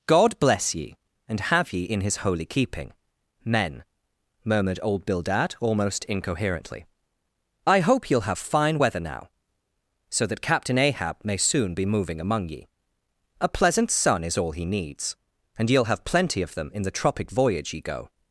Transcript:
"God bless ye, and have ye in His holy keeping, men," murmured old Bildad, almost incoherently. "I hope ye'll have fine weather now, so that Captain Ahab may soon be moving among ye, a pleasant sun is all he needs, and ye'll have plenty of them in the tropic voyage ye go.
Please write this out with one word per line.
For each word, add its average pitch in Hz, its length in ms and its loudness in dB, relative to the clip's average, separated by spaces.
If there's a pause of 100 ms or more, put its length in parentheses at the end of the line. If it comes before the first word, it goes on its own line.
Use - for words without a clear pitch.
"God 196 320 6
bless 123 340 2
ye, 78 220 -8 (320)
and 110 120 -4
have 170 340 0
ye 90 100 -2
in 101 180 -4
His 101 160 -2
holy 87 280 -2
keeping, 80 460 -4 (540)
men," 95 380 -2 (600)
murmured 101 380 0
old 101 240 -2
Bildad, 98 540 -2
almost 104 460 0
incoherently. 92 800 -6 (840)
"I 190 140 6
hope 233 280 2
ye'll 117 180 2
have 95 120 -2
fine 151 400 0
weather 117 220 2
now, 71 300 -10 (800)
so - 160 0
that 101 160 -6
Captain 143 360 0
Ahab 127 460 0
may 101 140 -2
soon 101 360 0
be 95 120 0
moving 92 340 0
among 98 280 -2
ye, 73 200 -12 (760)
a 180 60 2
pleasant 196 420 2
sun 98 340 2
is 85 140 -2
all 82 140 0
he 82 140 -6
needs, 85 500 -4 (420)
and 113 120 0
ye'll 123 220 4
have - 120 -2
plenty 170 380 2
of 82 120 -4
them 78 200 -6
in 104 100 -4
the 95 80 -2
tropic - 400 -2
voyage 98 420 0
ye 78 80 -8
go. 64 300 -8 (200)